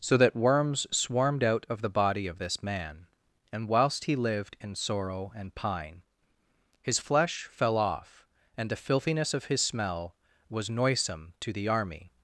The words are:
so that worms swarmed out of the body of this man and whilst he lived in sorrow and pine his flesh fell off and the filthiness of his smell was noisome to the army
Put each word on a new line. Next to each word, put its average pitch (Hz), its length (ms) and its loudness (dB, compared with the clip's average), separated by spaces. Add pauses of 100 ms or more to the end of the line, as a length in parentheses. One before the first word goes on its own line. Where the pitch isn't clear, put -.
so - 160 4
that 120 180 8
worms 139 560 2
swarmed 131 520 0
out 113 260 0
of 113 120 -4
the 113 80 -2
body 101 360 2
of 87 140 -8
this 90 260 -6
man 87 420 -6 (460)
and 110 160 -4
whilst 123 380 4
he 151 100 0
lived 110 440 -2
in 101 160 -10
sorrow 95 600 -4
and 98 200 -8
pine 87 480 -6 (800)
his - 180 0
flesh - 520 0
fell 113 240 2
off 98 520 -2 (280)
and 110 140 -4
the 110 60 0
filthiness 151 580 0
of 135 120 -4
his 135 160 0
smell 87 540 -2 (360)
was 110 200 -4
noisome 113 680 0
to - 140 -6
the 101 160 -2
army 104 420 -2 (140)